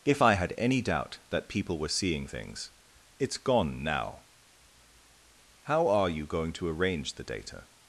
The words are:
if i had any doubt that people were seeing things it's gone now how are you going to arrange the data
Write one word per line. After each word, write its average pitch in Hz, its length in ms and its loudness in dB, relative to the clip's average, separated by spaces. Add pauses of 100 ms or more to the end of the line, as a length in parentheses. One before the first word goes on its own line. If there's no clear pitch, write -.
if 143 200 4
i 117 120 8
had 90 260 2
any 123 240 2
doubt 80 380 -2 (100)
that - 180 -2
people 90 320 -2
were 78 80 -2
seeing 76 400 -2
things 53 460 -12 (480)
it's - 180 -4
gone 78 460 0
now 69 400 -4 (1400)
how 160 240 2
are 98 220 4
you 78 180 -4
going 82 260 -2
to 87 140 -6
arrange 82 480 -2
the - 80 -12
data 52 420 -10 (240)